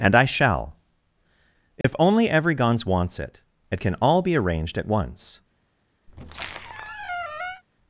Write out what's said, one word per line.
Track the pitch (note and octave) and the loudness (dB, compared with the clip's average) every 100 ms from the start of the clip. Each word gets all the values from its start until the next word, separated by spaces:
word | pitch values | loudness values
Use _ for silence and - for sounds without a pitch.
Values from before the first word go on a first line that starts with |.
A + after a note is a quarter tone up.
And | G2 | 6
I | A2+ | 4
shall. | C3 - C3+ D2 A#1 - _ _ _ _ _ _ _ _ _ - | 4 2 2 2 -4 -16 _ _ _ _ _ _ _ _ _ -2
If | C3 - | -2 4
only | F3 A3 A#3 | 4 4 4
every | D#3 E3 | 2 2
gons | C#3 A#2+ A#2 F#2+ | 2 2 2 0
wants | F#2 F2 - | 0 0 -4
it, | C2+ - _ _ _ | -10 -12 _ _ _
it | G2 | -2
can | A2 - | -2 2
all | B2 F3 | 2 4
be | F3+ D#3+ | 2 0
arranged | F2+ E2 D#2 - | 2 0 -2 -4
at | F2+ | -2
once. | G#2+ C2 - - - _ _ _ _ _ _ - - - - - - B5 A5 A5 G#5+ G5 F5+ E5+ D#5 F5+ F#5 _ _ | -2 -2 -8 -12 -14 _ _ _ _ _ _ -20 -20 -18 -14 -14 -14 -16 -16 -14 -14 -10 -8 -8 -10 -12 -12 _ _